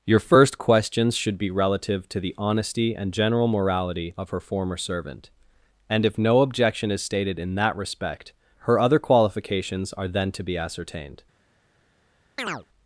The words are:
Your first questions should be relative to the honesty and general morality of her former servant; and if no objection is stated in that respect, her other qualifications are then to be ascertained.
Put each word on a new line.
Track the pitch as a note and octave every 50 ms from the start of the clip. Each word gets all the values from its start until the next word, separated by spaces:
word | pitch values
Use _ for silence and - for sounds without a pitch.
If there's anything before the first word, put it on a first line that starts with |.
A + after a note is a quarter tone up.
| _
Your | - A2 G#2
first | - - - C3 C#3 C3+ -
questions | - - - A2+ A2 G#2 - - A#2 A#2 A#2 A#2
should | - - A2 G2+
be | F2+ G#2 F#2+
relative | F#2 G2 F#2+ G2 G2 G2 - - G2+ F#2+ F2+ _
to | - G2+
the | F2+ F2+ -
honesty | - G2+ G#2 G#2+ A2 G#2 - - A#2 A2+ A2+ A2
and | - G2+ G2 F2
general | A2+ G#2+ A2 A#2 A#2+ A#2+
morality | A#2 A2 G2+ F#2+ F#2+ F#2 F#2 F2+ F2+ F2 E2+ E2+ E2+ -
of | - F#2 -
her | - F2+
former | - - G2+ G2 F#2+ F#2 F2
servant; | E2+ - - F2+ F2 D#2+ - B1+ G#1+ - - _ _ _ _ _ _ _ _ _ _ _ _
and | A2 A2 A2
if | G#2+ -
no | - A2 A2 A#2 B2+
objection | C#3 C3+ A#2+ - A#2+ A2 - - - G#2
is | G2+ G2 -
stated | - - G2 G2 G2 F#2+
in | E2 F2 F2+ F#2
that | G2 G#2+ A2 D2+
respect, | F#2+ F#2+ - - _ F#2+ D#2+ D2 - - - _ _ _ _ _ _ -
her | - A#2+ G2+
other | A#2 B2+ D3
qualifications | D3+ - - C3+ A#2 A2 G2+ - A2 - - G2+ F#2+ F#2 - F#2+ F#2+ F#2+ - -
are | - F#2+
then | F#2 F2+ G2 F#2+ G2
to | - - F#2+
be | F2+ F2+
ascertained. | E2+ E2 E2 - - F2 - - E2 D2 C#2+ - - _ _ _ _ _ _ _ _ _ _ _ _ _ _ _ _ _ _ _ _ _ _ _ - B3+ G#3 E3 A#2+ - _ _ _ _